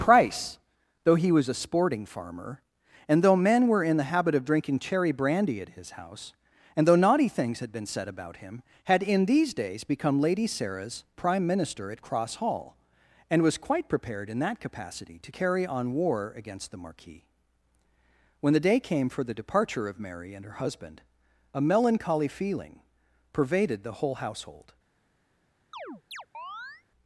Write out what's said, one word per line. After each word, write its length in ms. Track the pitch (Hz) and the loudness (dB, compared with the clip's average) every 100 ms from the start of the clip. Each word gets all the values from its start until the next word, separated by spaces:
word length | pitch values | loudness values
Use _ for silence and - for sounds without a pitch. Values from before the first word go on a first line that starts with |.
Price, 560 | - 240 120 - - - _ _ _ _ | 10 8 8 -2 -10 -12 _ _ _ _
though 100 | - | 4
he 180 | 165 180 | 4 6
was 160 | 160 131 | 4 4
a 60 | |
sporting 540 | 123 - 170 180 107 101 | -4 -2 0 0 -2 -8
farmer, 560 | - 85 87 98 139 _ _ _ - - | -12 -12 -12 -12 -12 _ _ _ -20 2
and 160 | 156 | 6
though 120 | 190 | 6
men 320 | 190 185 240 247 | 6 6 6 6
were 160 | 208 | 4
in 140 | 165 160 | 4 2
the 120 | 139 | 2
habit 260 | 175 170 | 0 2
of 120 | 147 127 | 0 2
drinking 340 | 156 151 135 | 0 2 -2
cherry 320 | - 190 175 | 0 0 0
brandy 480 | 131 135 175 202 104 | 0 0 2 0 -2
at 160 | 87 - | -8 -14
his 140 | 87 | -16
house, 420 | - 85 104 - _ _ _ _ | -16 -16 -16 -18 _ _ _ _
and 140 | - 156 | 2 6
though 80 | 175 | 6
naughty 320 | 190 285 262 | 6 4 2
things 320 | - 120 113 | 0 -4 -4
had 100 | 120 | -8
been 160 | 110 104 | -8 -6
said 220 | 113 98 | -6 -8
about 300 | 95 87 90 | -10 -14 -14
him, 240 | 92 117 _ _ - | -16 -16 _ _ 0
had 180 | 185 | 0
in 220 | 196 196 190 | 4 2 4
these 280 | 285 311 | 4 2
days 300 | - 101 104 | -2 -6 -8
become 380 | - 143 151 139 | -4 -2 0 2
Lady 260 | 156 190 226 | 2 0 -2
Sarah's 560 | - 104 95 101 - _ - | -4 -6 -6 -10 -12 _ -4
prime 280 | 180 190 175 | -2 0 0
minister 460 | 196 - - 98 | 0 -2 -6 -12
at 80 | 110 | -12
Cross 360 | - 123 113 - | -6 -4 -4 -6
Hall, 420 | 220 101 65 _ _ _ _ _ _ | -4 -4 -10 _ _ _ _ _ _
and 120 | 170 | 2
was 160 | 160 - | 2 0
quite 320 | - 320 - | -4 -4 -2
prepared 400 | 151 - 101 101 | -6 -4 -10 -8
in 100 | 113 | -4
that 220 | 170 233 | -4 -6
capacity 580 | 135 - 90 - - 85 | -12 -12 -14 -14 -16 -18
to 140 | - | -20
carry 340 | - 185 185 | -4 -2 0
on 300 | 185 127 123 | -2 -4 -4
war 360 | 135 175 110 104 117 | -2 0 -2 -4 -10
against 340 | 110 98 - | -14 -14 -14
the 60 | 95 | -14
Marquis. 460 | 87 80 87 78 _ _ _ _ _ _ _ _ _ _ _ _ | -16 -16 -20 -20 _ _ _ _ _ _ _ _ _ _ _ _
When 140 | 143 | 2
the 60 | 151 | 4
day 200 | 175 254 | 4 2
came 300 | - 151 127 | 2 0 0
for 140 | - | -2
the 100 | 123 | -6
departure 560 | 110 - 196 220 - 104 | -8 -2 0 0 -4 -6
of 100 | 101 | -8
Mary 360 | 101 87 90 | -12 -12 -12
and 100 | 98 | -14
her 140 | 101 - | -14 -6
husband, 420 | 139 - 80 78 _ _ _ _ _ | -6 -6 -16 -18 _ _ _ _ _
a 80 | 139 | -2
melancholy 680 | 147 208 240 226 - 156 143 | 2 4 4 2 0 -2 -2
feeling 540 | - 196 156 76 85 _ _ _ _ _ | -4 -4 -4 -8 -20 _ _ _ _ _
pervaded 520 | - 131 180 208 107 | -2 2 2 0 -2
the 100 | 113 | -8
whole 220 | 104 143 127 | -6 -4 -4
household. 580 | 120 110 - 76 - _ _ _ _ _ _ _ _ _ _ 932 508 226 _ 659 - - 349 415 523 - _ _ | -8 -8 -16 -20 -20 _ _ _ _ _ _ _ _ _ _ -14 -12 -14 _ -18 -16 -16 -14 -12 -14 -16 _ _